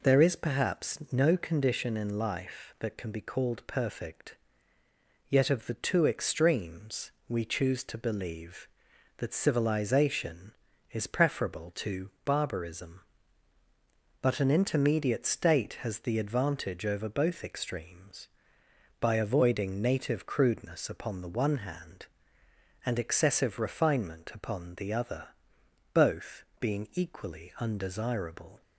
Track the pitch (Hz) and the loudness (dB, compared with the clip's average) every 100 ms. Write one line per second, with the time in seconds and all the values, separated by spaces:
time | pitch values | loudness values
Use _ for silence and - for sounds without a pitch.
0 | 135 135 170 - 160 135 110 - - - | 8 8 6 4 -2 0 0 -2 -8 -10
1 | 147 123 143 180 - 156 135 - 120 107 | -4 2 4 4 2 2 2 0 -2 -2
2 | 104 104 110 90 92 - - - 110 - | -2 -2 -2 -4 -8 -14 -18 -8 -8 -6
3 | 110 107 - - 127 117 - - 117 - | -8 -8 -4 -2 -2 -4 -4 -2 -2 -4
4 | 82 - - - _ _ _ _ _ _ | -12 -12 -20 -20 _ _ _ _ _ _
5 | _ _ _ 139 135 127 - 117 - 180 | _ _ _ 2 4 0 -2 -6 0 4
6 | 151 - - - 160 135 85 85 107 - | 4 2 -4 2 4 4 -4 -12 -12 -12
7 | - _ _ 120 113 - 131 131 - 113 | -12 _ _ -2 0 0 2 0 -4 -4
8 | 113 104 90 82 82 - - _ _ _ | -2 -2 -4 -6 -12 -16 -20 _ _ _
9 | _ - 117 - 151 120 113 107 104 131 | _ -8 -6 2 2 4 2 0 4 4
10 | 147 - - 85 98 _ _ _ _ 113 | 4 0 -6 -10 -18 _ _ _ _ -6
11 | - - - - 104 82 85 - 107 95 | -6 2 2 4 -4 -4 -10 -8 -6 -6
12 | 95 _ - 147 147 98 85 80 82 90 | -8 _ 0 0 0 -2 -6 -10 -14 -18
13 | _ _ _ _ _ _ _ _ _ _ | _ _ _ _ _ _ _ _ _ _
14 | _ _ 135 - 135 156 196 151 143 156 | _ _ -2 2 4 4 4 4 4 4
15 | 143 117 - - 170 151 107 - 123 104 | 0 0 -2 2 4 4 2 -6 -6 -4
16 | - 110 104 120 143 135 - 87 107 101 | -2 -2 0 0 0 0 -4 -4 -2 -2
17 | 107 123 165 170 - - - 87 85 87 | -2 0 0 -2 -10 -10 -8 -8 -10 -20
18 | 95 - - _ _ _ _ _ _ _ | -20 -20 -20 _ _ _ _ _ _ _
19 | 117 113 104 135 123 110 95 95 117 131 | 2 2 2 4 4 4 -2 0 0 0
20 | - 107 - - 131 110 90 87 - 98 | 0 -4 -2 4 4 4 -6 -12 -10 -6
21 | 113 92 87 101 143 143 101 82 82 - | -6 -6 -4 -2 0 0 -4 -10 -16 -20
22 | - _ _ _ _ _ _ _ - 120 | -20 _ _ _ _ _ _ _ -4 -2
23 | 113 - 147 - 123 - 107 - 156 139 | -2 2 2 2 -2 -2 -6 2 2 2
24 | 90 82 - 98 - 98 87 87 98 110 | -2 -8 -14 -12 -6 -6 -8 -8 -4 -4
25 | 120 80 - _ _ _ _ _ _ 170 | -4 -8 -10 _ _ _ _ _ _ 6
26 | 131 82 - - _ _ 113 101 107 - | 6 4 -10 -16 _ _ -2 -2 -4 -4
27 | 180 - 92 82 85 - 117 104 95 92 | -4 -4 -10 -10 -16 -6 -4 -2 -4 -2
28 | 117 117 85 80 90 - _ | -2 -2 -4 -8 -18 -20 _